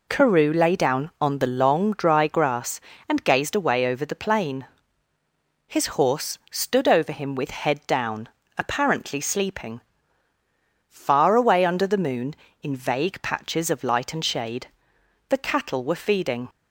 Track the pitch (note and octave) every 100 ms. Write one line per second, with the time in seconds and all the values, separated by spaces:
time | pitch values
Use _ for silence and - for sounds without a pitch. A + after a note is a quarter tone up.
0 | _ - C4+ F3 D3 E3 E3 F3+ D3+ C3
1 | D3+ _ D3 C#3 B2+ B2+ C3 D3+ G#3+ G3+
2 | E3+ D3+ D#3 E3 D3 B2 - - - -
3 | - D4+ - C3 D3 G#3 D#3 B2 B2+ B2+
4 | D3 - - G#3+ D#3+ C3+ - _ _ _
5 | _ _ _ _ _ _ _ D#4 - -
6 | C3+ C#3+ - - _ - - B3+ C#4 F#3+
7 | D3+ D3+ C#3 C#3 D3 - D3+ C#3+ - C#3
8 | A#2 G#2+ A2 _ _ - - - C#4+ E3+
9 | - C#3+ - G3 G3 - A2+ A#2+ _ _
10 | _ _ _ _ _ _ _ _ _ -
11 | - C#3+ E3 A3+ A#3 F3+ F3+ F3+ F#3+ F#3
12 | D#3 B2+ B2+ D#3 _ _ D3 C3 C3+ B2+
13 | E3+ - - - - D#3+ E3 D3 B2 A#2+
14 | B2+ D#3+ - C#3+ A2+ B2 - _ _ _
15 | _ _ _ C4+ - C#4+ - C3 B2 E3+
16 | - G3+ E3 A#2+ B2 _ _